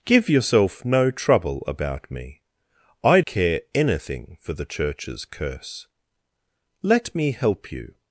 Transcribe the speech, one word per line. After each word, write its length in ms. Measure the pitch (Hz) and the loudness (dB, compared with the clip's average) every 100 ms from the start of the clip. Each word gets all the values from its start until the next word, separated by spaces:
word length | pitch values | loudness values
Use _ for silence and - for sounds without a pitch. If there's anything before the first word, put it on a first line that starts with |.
"Give 240 | - 240 220 | 4 4 4
yourself 540 | 139 - 113 98 - | 0 4 4 2 -2
no 280 | 123 131 131 | -2 2 0
trouble 520 | 127 - 117 85 69 - | 0 2 2 2 -6 -8
about 420 | 69 73 67 - | -6 -6 -6 -10
me; 320 | 65 64 - _ _ _ _ _ _ | -12 -12 -18 _ _ _ _ _ _
I 180 | 120 185 | 4 4
care 380 | - 104 87 78 _ | 2 0 0 0 _
anything 640 | 135 151 78 - 64 60 - | 0 0 0 -4 -10 -12 -14
for 140 | - | -10
the 140 | 73 71 | -8 -8
Church's 580 | - 73 71 - 60 | -4 -4 -4 -12 -12
curse. 640 | - - 73 65 - - - _ _ _ _ _ _ _ _ _ | -14 -8 -8 -8 -14 -16 -20 _ _ _ _ _ _ _ _ _
Let 320 | 190 233 - | 0 0 0
me 180 | 170 151 | -2 -2
help 400 | 127 117 98 - | 0 0 0 -8
you." 220 | 65 57 _ _ | -12 -14 _ _